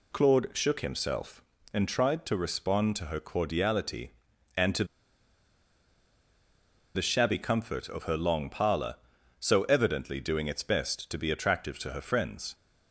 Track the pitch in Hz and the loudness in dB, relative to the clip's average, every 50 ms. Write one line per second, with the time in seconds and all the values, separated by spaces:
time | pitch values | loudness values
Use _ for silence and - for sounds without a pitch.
0 | _ _ - - 147 139 135 131 117 - - - - 143 147 - - 69 64 - | _ _ 0 4 6 6 6 6 4 0 -6 -2 0 0 0 0 -4 -6 -4 -4
1 | - - 65 - - - - - _ _ _ _ _ - - 104 98 - - - | -4 -2 -2 -4 -6 -10 -16 -20 _ _ _ _ _ -6 -2 0 0 0 2 0
2 | 127 135 156 160 - - 117 92 87 80 - - _ 92 98 104 107 107 101 - | 2 2 0 -2 -2 -4 -2 -2 -2 -2 -4 -4 _ 0 2 2 2 0 0 -2
3 | 82 73 82 78 - - - 90 85 73 80 82 95 107 110 104 82 - - 58 | -4 -6 -6 -6 -6 -2 -2 -2 0 0 0 0 2 2 0 0 -2 -4 -8 -8
4 | 60 - - _ _ _ _ _ _ _ _ - 92 95 90 - 104 - _ _ | -10 -12 -16 _ _ _ _ _ _ _ _ 0 0 2 2 0 -2 -4 _ _
5 | _ _ _ _ _ _ _ _ _ _ _ _ _ _ _ _ _ _ _ _ | _ _ _ _ _ _ _ _ _ _ _ _ _ _ _ _ _ _ _ _
6 | _ _ _ _ _ _ _ _ _ _ _ _ _ _ _ _ _ _ _ 98 | _ _ _ _ _ _ _ _ _ _ _ _ _ _ _ _ _ _ _ -2
7 | 90 - - 127 120 104 101 87 - - 117 117 110 - 76 65 - - - 82 | -2 0 2 2 2 2 2 -2 0 0 0 0 0 -2 -6 -6 -6 -6 -10 -8
8 | - - 80 78 85 87 82 78 71 67 - - 107 107 98 80 65 58 - _ | -2 -2 -2 2 2 2 2 2 -2 -6 -2 0 2 2 2 2 0 -4 -8 _
9 | _ _ _ _ _ _ _ _ - - 110 98 101 - 139 135 117 98 80 67 | _ _ _ _ _ _ _ _ 2 4 4 4 6 6 4 4 6 2 2 -2
10 | 64 - 69 67 64 - 78 78 76 76 73 - - - 104 82 65 - - - | -4 -6 -6 -6 -2 0 0 0 0 -2 -4 -4 -2 0 0 0 0 -2 -6 -8
11 | - _ - 78 80 78 76 - - 98 92 - - - 67 - - - 67 71 | -8 _ -6 -4 -2 -2 -2 0 0 0 0 0 -2 -10 -10 -8 -8 -8 -8 -8
12 | - - 123 120 87 58 52 - - - - _ _ _ _ _ _ _ | -4 -2 -2 0 0 -2 -8 -10 -12 -14 -14 _ _ _ _ _ _ _